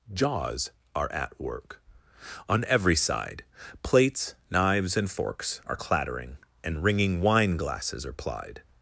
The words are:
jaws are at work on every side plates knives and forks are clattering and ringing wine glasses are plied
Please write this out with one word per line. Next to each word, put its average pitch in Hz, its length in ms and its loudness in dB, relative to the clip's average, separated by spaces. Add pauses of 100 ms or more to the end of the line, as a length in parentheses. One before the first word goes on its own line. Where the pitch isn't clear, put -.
(100)
jaws 90 600 -2 (240)
are 73 160 0
at - 280 -6
work - 420 -8 (680)
on 104 160 2
every 95 300 4
side 50 480 -2 (400)
plates - 500 4 (160)
knives 95 460 2
and 101 140 0
forks - 560 -6
are - 100 -4
clattering 65 640 -2 (240)
and 82 220 -4
ringing 101 360 2
wine 104 360 4
glasses 67 500 -4
are 64 60 -8
plied - 500 -8 (200)